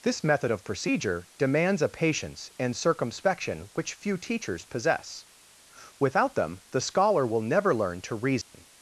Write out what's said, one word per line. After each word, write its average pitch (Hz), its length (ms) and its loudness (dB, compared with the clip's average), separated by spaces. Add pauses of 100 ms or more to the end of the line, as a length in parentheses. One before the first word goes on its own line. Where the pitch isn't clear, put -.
This 240 200 0
method 143 280 2
of 104 140 -2
procedure 101 640 -2 (100)
demands 151 440 2
a 135 80 2
patience 117 680 -4
and 123 160 -2
circumspection 123 1000 -2
which - 200 -4
few 202 220 -2
teachers 214 480 -6
possess; - 600 -4 (760)
without 190 380 4
them 87 340 -2
the 131 100 0
scholar 185 460 2
will 113 160 0
never 170 320 2
learn 92 280 -2
to - 120 -8
reason. 123 540 -2 (140)